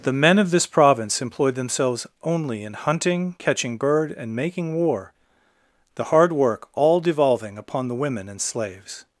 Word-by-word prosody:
The 130 - 0
men 160 +9 +6
of 205 -4 +2
this 175 -1 +3
province 140 -10 +4
employed 135 +2 -1
themselves 125 -1 -2 0.2
only 150 -10 -3
in 105 0 -12
hunting, 175 - -1
catching 130 -7 -2
bird, 150 +5 0
and 115 -1 -9
making 165 +4 -4
war, 160 - -2 0.8
the - - -6
hard 165 +2 +5
work 140 -3 0
all 160 +5 +4
devolving 135 - +1
upon 115 +4 -6
the 120 - -5
women 120 -6 -4
and 100 -1 -10
slaves. 100 -5 -6
140 Hz, 165 wpm, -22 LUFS, 120-165 Hz, 0.8 s, men